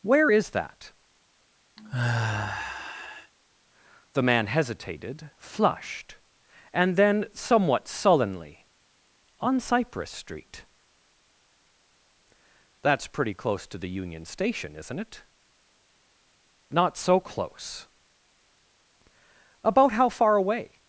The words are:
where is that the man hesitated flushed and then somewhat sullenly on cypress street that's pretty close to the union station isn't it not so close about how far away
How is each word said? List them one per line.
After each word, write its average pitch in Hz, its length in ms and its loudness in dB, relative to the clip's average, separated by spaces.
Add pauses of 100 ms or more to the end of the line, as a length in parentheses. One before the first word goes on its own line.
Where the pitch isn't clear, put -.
where 285 300 4
is 214 220 4
that - 420 -6 (3250)
the 135 100 2
man 120 240 4
hesitated 120 920 -6
flushed - 800 -4 (560)
and 180 240 2
then 208 360 4
somewhat 180 540 2
sullenly 98 800 2 (720)
on 262 200 0
cypress 240 540 -2
street - 540 -14 (2250)
that's 143 260 0
pretty 113 260 -4
close 101 340 -4
to 98 100 -12
the 92 120 -6
union 87 360 -8
station - 500 -6
isn't 123 240 -10
it - 240 -14 (1500)
not 165 280 2
so 180 220 4
close - 680 -8 (1700)
about 262 300 4
how 240 160 2
far 214 280 4
away 202 420 -2 (100)